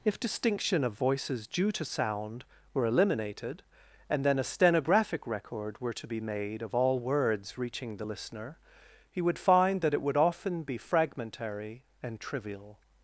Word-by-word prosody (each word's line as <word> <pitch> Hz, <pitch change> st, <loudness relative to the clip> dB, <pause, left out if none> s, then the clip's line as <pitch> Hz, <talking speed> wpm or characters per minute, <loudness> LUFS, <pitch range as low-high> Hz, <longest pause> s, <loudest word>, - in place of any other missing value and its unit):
If 215 Hz, -2 st, +1 dB
distinction 205 Hz, -, +1 dB
of 120 Hz, -3 st, 0 dB
voices 130 Hz, -1 st, -1 dB
due 190 Hz, -, +1 dB
to 160 Hz, -, -3 dB
sound 110 Hz, 0 st, -3 dB, 0.3 s
were 130 Hz, -5 st, +2 dB
eliminated 115 Hz, -, +1 dB, 0.5 s
and 145 Hz, -2 st, 0 dB
then 140 Hz, -1 st, +4 dB
a -, -, +2 dB
stenographic 170 Hz, -, +4 dB
record 105 Hz, -1 st, -6 dB
were 120 Hz, -2 st, -3 dB
to -, -, -9 dB
be 115 Hz, -1 st, -4 dB
made 110 Hz, 0 st, -5 dB
of 110 Hz, -, -8 dB
all 130 Hz, +1 st, +3 dB
words 120 Hz, -6 st, 0 dB
reaching 120 Hz, -3 st, -5 dB
the 105 Hz, -, -6 dB
listener 110 Hz, +5 st, -8 dB, 0.6 s
he 180 Hz, -, -4 dB
would 175 Hz, 0 st, +1 dB
find 185 Hz, 0 st, +5 dB
that 155 Hz, -2 st, +3 dB
it -, -, +1 dB
would 140 Hz, 0 st, -1 dB
often 170 Hz, +3 st, +2 dB
be 135 Hz, -5 st, -5 dB
fragmentary 115 Hz, -, -2 dB, 0.2 s
and 115 Hz, -3 st, -7 dB
trivial. 105 Hz, -4 st, -8 dB
125 Hz, 160 wpm, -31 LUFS, 110-160 Hz, 0.6 s, find